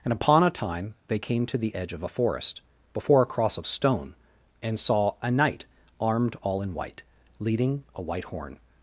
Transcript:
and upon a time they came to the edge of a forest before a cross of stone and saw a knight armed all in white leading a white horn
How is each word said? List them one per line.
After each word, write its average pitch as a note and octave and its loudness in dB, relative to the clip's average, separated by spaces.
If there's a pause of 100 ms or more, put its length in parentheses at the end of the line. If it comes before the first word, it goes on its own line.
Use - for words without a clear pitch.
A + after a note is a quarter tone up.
and B2 -2
upon D3+ 6
a F3+ 4
time G2 -6 (120)
they A2 -2
came A#2+ 0
to B2 -4
the A2 -4
edge F#2 -6
of E2 -8
a F2+ -6
forest F#2 -2 (320)
before C3+ 4
a A#2+ 2
cross A2 0
of F2+ -8
stone G2+ 0 (480)
and A2 -2
saw G#2 2
a A#2+ -2
knight C#3 0 (340)
armed A2+ 0
all G2 -2
in G2 -4
white C#2+ -8 (360)
leading B2+ 0 (120)
a G2 -8
white F2 -4
horn D2 -10 (240)